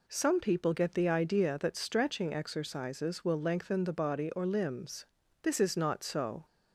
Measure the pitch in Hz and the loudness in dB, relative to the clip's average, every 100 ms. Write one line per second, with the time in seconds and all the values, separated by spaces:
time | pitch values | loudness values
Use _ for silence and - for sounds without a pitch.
0 | _ - 285 359 220 175 165 165 175 - | _ 0 2 2 2 2 2 2 0 2
1 | 175 165 165 202 170 139 170 - - 220 | 2 2 2 2 2 2 -2 -2 -2 0
2 | 285 - 170 147 151 156 151 143 127 135 | 0 -2 -4 -4 -4 -6 -6 -6 -6 -4
3 | 151 175 180 160 160 175 - 190 180 165 | -4 -2 0 0 0 -2 -2 -2 0 0
4 | 151 143 156 180 185 208 170 123 131 - | -2 0 -2 -2 0 0 0 -4 -8 -12
5 | - _ _ _ - - 185 - 156 - | -16 _ _ _ -2 2 2 2 0 0
6 | - 156 117 117 - _ _ | -4 -2 -2 -6 -12 _ _